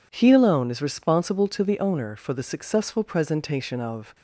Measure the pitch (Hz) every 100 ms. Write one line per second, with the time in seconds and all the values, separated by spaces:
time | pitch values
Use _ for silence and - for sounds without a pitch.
0 | _ - 240 262 233 151 123 117 139 -
1 | - 160 170 196 202 - 196 208 196 165
2 | 110 107 - 131 131 143 - 214 - 233
3 | 214 175 151 156 147 139 - 123 117 113
4 | 104 _